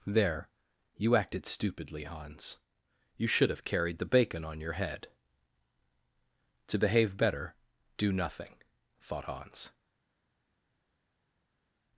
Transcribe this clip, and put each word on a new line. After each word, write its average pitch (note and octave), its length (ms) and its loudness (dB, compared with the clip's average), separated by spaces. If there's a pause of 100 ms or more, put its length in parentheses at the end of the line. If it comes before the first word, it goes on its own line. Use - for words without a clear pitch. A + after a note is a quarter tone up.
"There G2+ 440 2 (460)
you A2+ 200 4
acted G2 300 0
stupidly, D#2 600 -4
Hans; D2+ 520 -10 (600)
you A2+ 100 0
should - 240 4
have - 120 -6
carried E2+ 360 0
the F#2 60 0
bacon A#2 380 4
on D#2 180 -6
your E2 120 -4
head." E2+ 360 -6 (1600)
"To G2+ 120 0
behave G2+ 380 2
better, F2 380 -2 (420)
do G#2 140 2
nothing," F#2 460 -4 (420)
thought C#2 260 -8
Hans. - 460 -8 (2250)